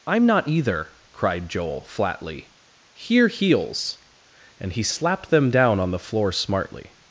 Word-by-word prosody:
"I'm 225 +6 +4
not 215 -9 +4
either," 150 - -1 0.2
cried 85 -1 -3
Joel, 85 -1 -5
flatly; - - -6 0.4
"hear 240 0 +3
heels." 200 -7 0 0.6
And 95 -2 -8
he 110 - -3
slapped 170 - -1
them 150 -5 +5
down 125 -5 +4
on 90 -1 -1
the 90 - -4
floor 105 0 -2
smartly. 95 +1 -3
130 Hz, 145 wpm, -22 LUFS, -, 0.6 s, them